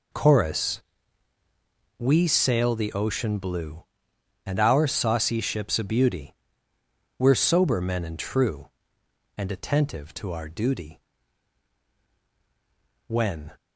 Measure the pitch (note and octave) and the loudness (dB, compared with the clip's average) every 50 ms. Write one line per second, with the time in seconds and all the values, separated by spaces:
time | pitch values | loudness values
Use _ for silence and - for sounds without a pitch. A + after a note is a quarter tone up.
0 | _ _ _ - - D3 D3 A#2+ E2+ D#2 D2+ - - - - - _ _ _ _ | _ _ _ 2 4 6 6 6 4 0 -2 -4 -6 -6 -8 -10 _ _ _ _
1 | _ _ _ _ _ _ _ _ _ _ _ _ _ _ _ _ _ _ _ _ | _ _ _ _ _ _ _ _ _ _ _ _ _ _ _ _ _ _ _ _
2 | A#2+ B2+ D3+ E3 F3+ D#3+ - - - - A#2+ A#2 A#2+ A#2+ A#2+ A2 G#2+ G#2 - G2+ | 0 2 4 4 4 2 0 0 2 2 2 2 2 2 0 0 -2 -2 -2 -2
3 | G#2 G#2+ - - - G#2+ G#2 G2+ F#2 F#2 F2+ F2 D#2+ D#2 D#2 D#2+ - _ _ _ | -2 -2 -2 -2 -2 -2 -2 -2 -2 -4 -4 -4 -4 -6 -10 -12 -16 _ _ _
4 | _ _ _ _ _ _ _ _ _ G2 F#2+ G2+ G#2+ A2+ B2+ D3 D#3+ C#3+ - - | _ _ _ _ _ _ _ _ _ -6 0 2 4 4 4 4 2 0 -2 -2
5 | - A2+ A2+ A2+ - - A#2+ A2+ G#2+ - - G#2+ G#2 - - - G#2+ F#2+ A2 A#2+ | 0 0 0 0 0 -2 -2 -2 -4 -4 -4 -6 -4 -4 -4 -4 -2 0 2 2
6 | C3 B2 F2 D#2 D2 - _ _ _ _ _ _ _ _ _ _ _ _ _ _ | 2 2 2 -2 -10 -12 _ _ _ _ _ _ _ _ _ _ _ _ _ _
7 | _ _ _ _ B2+ C3+ C3 - - - E3 F3+ F#3 D3+ A#2 F#2 F2+ F#2 F#2 F2+ | _ _ _ _ 4 4 6 4 2 2 2 2 4 2 2 0 0 0 -2 -2
8 | E2+ D#2+ E2 D#2+ - - - C3 C3 G#2 D#2 D2 D2+ - _ _ _ _ _ _ | -2 -4 -6 -8 -10 -2 0 2 2 2 0 -6 -14 -18 _ _ _ _ _ _
9 | _ _ _ _ _ _ _ - G2+ F#2 G2 - - - C#3+ D3+ D3+ C#3+ - D2+ | _ _ _ _ _ _ _ -6 -6 -6 -6 -8 -4 0 0 0 0 0 -4 -10
10 | D2 - - - - F#2+ E2+ E2 D#2+ D#2+ D#2+ - G#2+ C3 C3+ G2+ D#2+ D2 D#2+ _ | -10 -10 -12 -8 -6 -6 -6 -6 -8 -8 -6 -2 -2 -2 -2 -2 -6 -12 -16 _
11 | _ _ _ _ _ _ _ _ _ _ _ _ _ _ _ _ _ _ _ _ | _ _ _ _ _ _ _ _ _ _ _ _ _ _ _ _ _ _ _ _
12 | _ _ _ _ _ _ _ _ _ _ _ _ _ _ _ _ _ _ _ _ | _ _ _ _ _ _ _ _ _ _ _ _ _ _ _ _ _ _ _ _
13 | _ _ A2+ A#2 A2+ G#2 F2 D#2 D2+ D2+ - _ _ _ _ | _ _ 0 0 0 0 -2 -4 -10 -12 -16 _ _ _ _